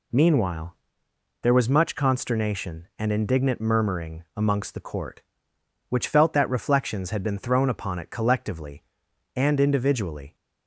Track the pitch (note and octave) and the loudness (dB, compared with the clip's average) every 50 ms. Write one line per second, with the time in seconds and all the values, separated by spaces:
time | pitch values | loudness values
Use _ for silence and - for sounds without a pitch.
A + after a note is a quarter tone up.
0 | _ _ - B2+ D#3+ F3 D#3+ B2 G2 F2+ E2+ D#2+ D#2+ E2+ _ _ _ _ _ _ | _ _ 2 4 4 6 4 4 2 0 -2 -4 -6 -8 _ _ _ _ _ _
1 | _ _ _ _ _ _ _ _ - A#2+ B2 B2+ A#2 A2+ C#3 D3+ E3 - - - | _ _ _ _ _ _ _ _ 2 4 4 4 4 4 2 2 2 0 -2 -2
2 | C#3+ C3 C3 A#2+ - - A#2+ A2 G#2+ G#2+ G2+ - - F2+ D#2+ E2 E2 _ _ - | 0 0 0 0 -2 -2 0 0 0 0 -2 -4 -6 -8 -8 -10 -12 _ _ -4
3 | G#2+ G#2+ G#2+ G#2+ A2 G2+ B2+ C3+ C3 C3+ A#2+ - A2 A2 A2+ A2+ A2 G2+ F#2 F2 | -2 0 0 0 0 0 0 2 2 0 -2 0 0 0 2 2 2 0 -2 -2
4 | E2 D#2+ D#2+ D#2+ - _ _ G#2+ G#2+ G#2+ G2+ G2+ G2 - _ - _ - - G2 | -4 -6 -8 -12 -14 _ _ -2 0 0 0 0 -4 -6 _ -10 _ -6 -6 -6
5 | D#2+ C2+ - - _ _ _ _ _ _ _ _ _ _ _ _ _ _ B2+ B2 | -6 -6 -10 -16 _ _ _ _ _ _ _ _ _ _ _ _ _ _ -4 -4
6 | - - - D3+ D#3 D#3+ - C#3+ C3+ - B2 A#2+ - - C#3+ C#3 - - - G2 | -2 2 4 4 4 4 2 0 0 0 -2 -4 0 0 0 0 0 -2 -6 -6
7 | F#2 F2+ A2+ G#2 F#2 G#2+ G2+ G2 - A#2 B2+ B2+ C3+ C3+ A#2+ - - G2+ F#2 F2+ | -4 -4 -4 -2 -2 -2 -4 -4 -2 0 0 2 2 0 -2 -4 -4 -4 -4 -4
8 | E2 _ - - A2+ A#2 C3 B2+ _ - F2+ D#2+ D2+ D2 C#2+ D2 _ _ _ _ | -6 _ -6 -2 0 0 0 0 _ -6 -6 -6 -8 -12 -12 -14 _ _ _ _
9 | _ _ _ _ _ _ _ B2+ C3+ D3 D3+ C3+ C#3+ C#3+ C#3+ C3 A#2+ C#3 C#3 A#2 | _ _ _ _ _ _ _ -2 0 2 4 4 4 2 2 2 2 0 0 0
10 | G2+ E2+ D2+ C#2+ C2+ C#2 _ _ _ _ _ _ _ | -2 -4 -6 -8 -12 -14 _ _ _ _ _ _ _